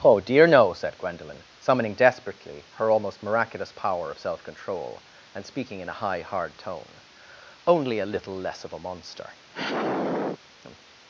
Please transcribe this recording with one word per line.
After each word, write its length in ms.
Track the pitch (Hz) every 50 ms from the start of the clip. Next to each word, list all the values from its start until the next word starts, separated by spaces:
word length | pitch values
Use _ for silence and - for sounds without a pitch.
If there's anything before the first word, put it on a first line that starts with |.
| -
"Oh 160 | 147 117 101
dear 280 | 92 - 127 143 160
no!" 260 | 170 156 131 110 92 85
said 240 | - - 78 -
Gwendolen, 460 | - - 90 87 82 82 76 73 71 - - - -
summoning 340 | - - 131 127 113 107 98
desperately 720 | - 127 127 120 - - 101 - - - 85 71 73 - - -
her 120 | - 110 110
almost 320 | 110 107 104 98 - -
miraculous 500 | 107 104 107 113 113 113 - 98 95 -
power 380 | - - - 104 92 87 82 71
of 80 | 73
self 240 | - - 95 85 -
control, 640 | - - 78 - - - 98 87 69 60 52 50 - - - - - - -
and 100 | 101 101
speaking 340 | - - 139 127 - 104 95
in 100 | 87 87
a 120 | 87 -
high 200 | 113 101 92 87
hard 360 | 82 - 101 92 85 80 76
tone. 440 | - - 101 90 73 57 - - - - - - - - - - - - - - - -
"Only 320 | 170 175 165 139 127 113 107
a 60 | 95
little 320 | 101 104 92 - 101 95
less 260 | 95 92 85 - - -
of 80 | 85
a 80 | 85 80
monster." 560 | 82 90 90 87 87 - - - - - - - - - - - - - - 113 107 107 - - - - - - - - - - - - - - - 64 - - - - - - -